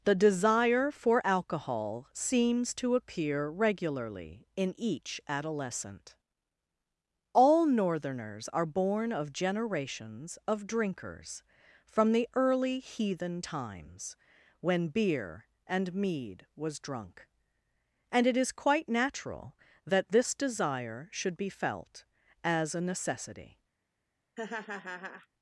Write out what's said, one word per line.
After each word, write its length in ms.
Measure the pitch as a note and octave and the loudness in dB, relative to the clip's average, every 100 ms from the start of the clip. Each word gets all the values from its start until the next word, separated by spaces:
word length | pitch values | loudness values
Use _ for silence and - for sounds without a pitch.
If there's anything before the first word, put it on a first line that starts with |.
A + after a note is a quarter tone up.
The 120 | - | 4
desire 720 | F#3+ G#3 F#3 A3 A3 A#3+ A#3+ C#4+ | 6 6 6 4 4 4 2 0
for 320 | - A#3+ A#3 | 0 2 4
alcohol 800 | F#3+ F#3 - D#3 C3+ A#2 G#2+ A2+ - | 4 2 0 -6 -2 -2 -2 -6 -10
seems 600 | - - B3 A#3+ A#3+ A#3+ | -8 0 2 4 2 -2
to 200 | - B3 | -4 0
appear 540 | B3 - - D3+ C#3+ D3 | 0 -2 -4 -2 0 -2
regularly 960 | E3+ A3 G3 E3+ C3+ A2+ F#2+ D#2+ F#2+ _ | 0 0 2 -2 -4 -6 -8 -12 -16 _
in 180 | - F#3 - | -2 -2 0
each 420 | A#3 C#3+ - - - | -2 -2 -6 -12 -4
adolescent. 880 | C#3+ D#3 D3+ C3 - G#2 G2 - - _ _ _ _ _ _ _ _ _ _ _ | -4 -2 -4 -6 -6 -10 -14 -18 -20 _ _ _ _ _ _ _ _ _ _ _
All 300 | A#3 C4 E4 | 8 8 8
northerners 840 | D#4+ A#3+ F#3 E3 D3 B2+ G#2+ G#2 - | 6 4 2 0 -2 -6 -8 -10 -4
are 160 | D#3+ | -2
born 460 | E3 F#3+ F#3+ G#3 A3+ | 0 0 0 0 -2
of 220 | G3+ D3 | -2 -4
generations 1040 | C3+ F#3 G3+ A3+ E3+ C3+ - A2 A2 E3 - - | -2 -2 -2 -2 -4 -4 -8 -10 -12 -12 -8 -2
of 220 | G#3+ G3+ | -2 -2
drinkers 760 | A3+ G#3 F3 G#2 E2 D#2+ - _ _ - _ | -2 -2 -4 -10 -12 -14 -18 _ _ -20 _
from 300 | _ - A3 | _ 4 6
the 160 | A3+ A#3+ | 4 2
early 440 | C4 C4 C4 B3+ C4 | 2 2 2 0 -2
heathen 600 | - - G#3 E3+ F3 F3 | -6 -2 -2 0 -4 -6
times, 800 | - D3 A#2 F#2 D2+ F#2 - - _ _ _ _ | -6 -6 -6 -10 -14 -14 -14 -16 _ _ _ _
when 300 | E3 F3 E3+ | 0 2 2
beer 580 | A3+ G#3 C#3+ F#2 E2+ _ _ | 2 2 2 -2 -12 _ _
and 300 | - F#3 F#3 | -4 -2 -2
mead 500 | F3+ G3 D#3 A#2 F#2 - - | -2 -2 -2 -6 -12 -18 -8
was 240 | D#3 D3 | -6 -6
drunk, 480 | - B2+ F#2+ - - _ _ _ _ _ _ _ _ | -8 -8 -10 -18 -20 _ _ _ _ _ _ _ _
and 160 | B3 A#3+ | 2 4
it 80 | |
is 160 | B3 C4 | 4 0
quite 380 | - - D4+ D#4 | 0 2 2 2
natural 680 | A#3 C4 - B2+ E2 - _ _ _ - | 0 0 -4 -10 -10 -14 _ _ _ 0
that 220 | F#3+ - | 0 4
this 260 | A3 B3 | 2 2
desire 720 | - C#4 G#3 E3 C3 A#2+ A2+ E3 | -2 -4 0 -2 0 -4 -10 -10
should 240 | - F#3+ E3+ | -6 -6 -4
be 120 | G3 | -8
felt 540 | - C#3+ G2+ - - _ _ _ _ | -2 -4 -4 -10 -20 _ _ _ _
as 320 | E3+ E3 D#3 | 0 0 0
a 60 | F3 | -2
necessity. 760 | F3+ F#3 - B2 - - B1 _ _ _ _ _ _ _ _ - A3 A3 G#3+ G3+ F3+ F3+ F#3 D3+ _ _ | -4 -4 -4 -4 -8 -14 -16 _ _ _ _ _ _ _ _ -12 -8 -8 -8 -10 -10 -10 -12 -14 _ _